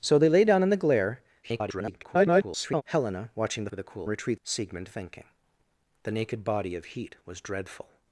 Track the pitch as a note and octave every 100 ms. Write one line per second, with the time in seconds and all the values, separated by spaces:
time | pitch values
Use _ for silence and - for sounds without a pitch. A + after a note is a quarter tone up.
0 | - D3 D#3+ E3+ G#3+ F#3+ F#3 G3+ D#3+ A#2+
1 | F#2+ C3 _ _ - A#2 G#2 G2 G#2 -
2 | - F3 F#3+ F3+ A2 E2 - D#3+ - D#3+
3 | A#2 F#2 A2+ - A2 - G2+ G2 F#2+ G#2
4 | G2 G#2+ - A2+ - - G2+ F2 F2+ -
5 | F2+ - - _ _ _ _ _ _ _
6 | - A2 A2 A2+ G2+ G#2+ F#2+ F2 - B2
7 | A2 - - F#2 - F#2+ F#2+ - - _
8 | _